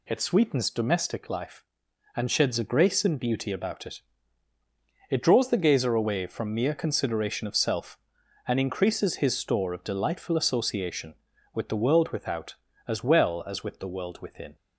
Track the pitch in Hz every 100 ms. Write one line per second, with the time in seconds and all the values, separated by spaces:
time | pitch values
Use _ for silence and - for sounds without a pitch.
0 | - 117 - 190 226 135 104 - 117 175
1 | - 101 - 90 87 - _ _ _ _
2 | _ - 123 - 139 117 110 123 190 -
3 | 196 143 120 110 - 95 92 82 90 -
4 | _ _ _ _ _ _ _ _ _ _
5 | _ 127 - 214 254 226 156 139 123 113
6 | 107 101 92 - 107 110 127 147 160 -
7 | 127 110 107 - 107 - - 90 - -
8 | _ _ _ _ - 127 135 - 220 -
9 | 196 - 135 - - 113 92 87 - 98
10 | 113 175 - 160 - 123 - 104 90 -
11 | 80 - _ _ _ 113 - 107 120 165
12 | 160 110 - 85 - - _ _ - 113
13 | 123 160 101 85 95 101 107 - 95 92
14 | 90 85 - - 76 78 _